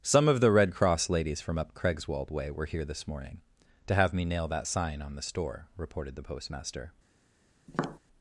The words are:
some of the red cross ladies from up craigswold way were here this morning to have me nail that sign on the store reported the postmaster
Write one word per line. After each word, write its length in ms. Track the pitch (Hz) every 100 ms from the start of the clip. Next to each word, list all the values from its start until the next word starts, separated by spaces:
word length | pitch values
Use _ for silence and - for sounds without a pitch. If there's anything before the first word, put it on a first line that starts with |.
some 240 | - 143 151
of 140 | 131
the 100 | 117
red 220 | 104 98
cross 380 | - 95 82 -
ladies 300 | 85 78 76
from 180 | - 82
up 160 | 78
craigswold 560 | - 92 80 - 71 69
way 180 | 76 71
were 160 | 71
here 180 | 78 85
this 240 | 73 76 -
morning 340 | 73 67 85 _ _ _ _
to 80 | -
have 220 | 98 92
me 100 | 92
nail 220 | 85 85 80
that 200 | 78 -
sign 360 | 95 82 73
on 120 | 71
the 80 | 71
store 460 | - - 78 - 78 -
reported 400 | 80 - 69 67
the 60 |
postmaster 720 | 71 69 - 67 - - 62 _ _ _ _ _ _ _ - - - - _ _